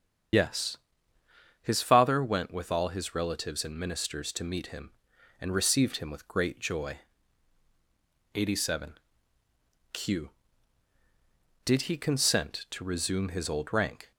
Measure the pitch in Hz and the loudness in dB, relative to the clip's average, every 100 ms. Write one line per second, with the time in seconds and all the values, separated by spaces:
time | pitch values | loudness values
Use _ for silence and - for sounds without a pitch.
0 | _ _ _ 110 85 - - - _ _ | _ _ _ 4 4 -2 -6 -8 _ _
1 | _ _ _ - - _ - 110 - 123 | _ _ _ -20 -20 _ -2 -2 8 8
2 | 127 139 127 98 82 90 87 85 87 92 | 8 2 2 0 0 -6 -2 0 0 -2
3 | 87 85 85 82 87 76 80 78 90 82 | -4 -2 -2 -4 -6 -6 -6 -6 -6 -4
4 | - 80 76 - 82 90 - 73 71 _ | -4 -6 -6 -6 -4 -4 -6 -12 -14 _
5 | _ _ - _ 90 95 - - 127 - | _ _ -20 _ -2 0 2 4 2 0
6 | 78 73 - 98 90 - - 85 71 71 | -8 -10 -4 0 0 -2 -4 -4 -4 -8
7 | _ _ _ _ _ _ _ _ _ _ | _ _ _ _ _ _ _ _ _ _
8 | _ _ _ 104 104 98 - 80 76 - | _ _ _ -2 0 0 -2 -4 -6 -16
9 | _ _ _ _ _ _ _ _ _ - | _ _ _ _ _ _ _ _ _ -8
10 | - 92 71 _ _ _ _ _ _ _ | -2 -2 -4 _ _ _ _ _ _ _
11 | _ _ _ _ _ _ - 131 - 160 | _ _ _ _ _ _ 2 2 2 -4
12 | - 139 - 101 76 - - - 92 87 | 0 2 2 2 -2 -10 -12 -8 -4 -2
13 | - 95 95 87 78 76 73 110 95 - | 0 0 0 -4 -2 -4 0 0 0 -4
14 | - | -20